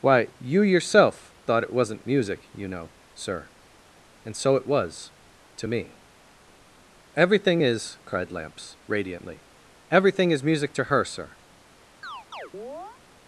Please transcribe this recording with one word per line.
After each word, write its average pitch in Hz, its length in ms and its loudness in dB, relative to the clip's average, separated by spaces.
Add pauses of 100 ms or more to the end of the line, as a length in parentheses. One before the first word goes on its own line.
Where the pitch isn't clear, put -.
Why, 131 280 4 (100)
you 147 240 2
yourself 185 680 4 (120)
thought 117 180 2
it - 80 -8
wasn't 113 340 -2
music, 113 480 -2
you 101 140 -10
know, 87 220 -10 (240)
sir. 87 360 -10 (760)
And 110 100 -12
so 135 200 2
it 131 120 -2
was, 117 440 -4 (460)
to - 100 -8
me." 110 360 -6 (1120)
"Everything 180 480 4
is!" 117 440 -2
cried 90 260 -4
Lamps, - 540 -12
radiantly. 92 580 -8 (460)
"Everything 185 400 4
is 139 120 0
music 147 320 0
to 131 100 -2
her, 120 200 2
sir." - 320 -12 (1900)